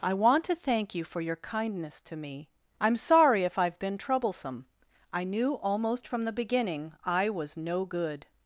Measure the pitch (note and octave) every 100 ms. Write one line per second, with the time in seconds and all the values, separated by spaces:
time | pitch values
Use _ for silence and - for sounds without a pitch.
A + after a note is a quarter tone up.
0 | F3+ G3 A3 D4 E4 E4+ - A3+ G#3 F3+
1 | D#3+ E3+ E3 E3 - A3 A3 G3 D#3 -
2 | - D#3 C#3+ C#3 D3 _ _ _ A3 A#3
3 | - E4 D4+ G#3+ F3+ - F3 - G3 G3
4 | - C4 A#3+ F3 C3+ B2+ C3 _ _ _
5 | _ F3 F#3 G#3 B3+ C#4+ G3 G#3 A3+ B3
6 | - A#3 A3+ A3 A3 B3 G#3+ D3+ D#3 -
7 | - F3 G#3 G3 D3 E3 D#3+ F3+ F#3 F3
8 | E3 D3 - _